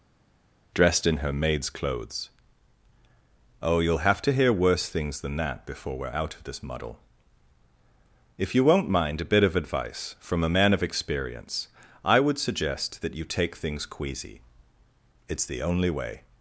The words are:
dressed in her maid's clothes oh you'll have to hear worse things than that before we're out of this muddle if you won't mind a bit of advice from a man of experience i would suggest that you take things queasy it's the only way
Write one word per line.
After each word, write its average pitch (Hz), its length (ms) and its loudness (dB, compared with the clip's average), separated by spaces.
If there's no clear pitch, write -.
dressed 87 300 4
in 80 120 2
her 73 140 -2
maid's 73 380 0
clothes 62 600 -6
oh 85 180 2
you'll 82 300 2
have - 120 2
to 143 100 2
hear 127 220 4
worse 90 340 4
things 76 320 -6
than 71 160 -6
that 76 300 -4
before 67 320 -8
we're 67 220 -6
out 80 160 -6
of - 80 -20
this - 200 -12
muddle 62 400 -12
if - 180 -4
you 127 80 6
won't 160 260 4
mind 78 300 0
a 78 60 -4
bit 104 180 6
of 87 120 4
advice 71 640 -4
from 85 240 0
a 82 60 2
man 98 220 6
of 92 100 2
experience 67 880 -6
i 110 160 6
would 143 200 2
suggest - 640 -4
that 76 120 -4
you 78 120 -6
take 87 300 -2
things 73 300 -6
queasy 64 560 -10
it's - 180 -4
the 64 160 -6
only 90 280 2
way 62 320 -6